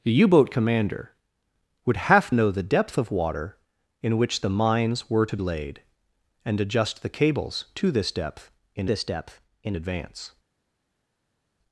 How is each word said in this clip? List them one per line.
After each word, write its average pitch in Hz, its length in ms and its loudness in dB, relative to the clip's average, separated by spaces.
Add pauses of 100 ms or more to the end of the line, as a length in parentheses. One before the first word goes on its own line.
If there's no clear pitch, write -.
The 120 100 0
U 180 140 6
boat 170 220 6
commander 113 640 0 (720)
would 120 120 2
have 196 340 4
know 113 180 4
the 98 120 -2
depth 147 340 -2
of 127 140 -2
water 82 480 -4 (440)
in 113 160 0
which 117 220 0
the 104 100 -2
mines 113 600 0
were 110 160 2
to 110 140 -2
laid 82 440 -6 (640)
and 107 160 -2
adjust 107 420 -2
the 104 80 -6
cables 127 560 -2 (100)
to 190 160 0
this 107 200 -2
depth - 400 -8 (240)
in 98 120 -4
this 101 180 -2
depth - 380 -10 (220)
in 104 120 -4
advance. 87 600 -8 (1400)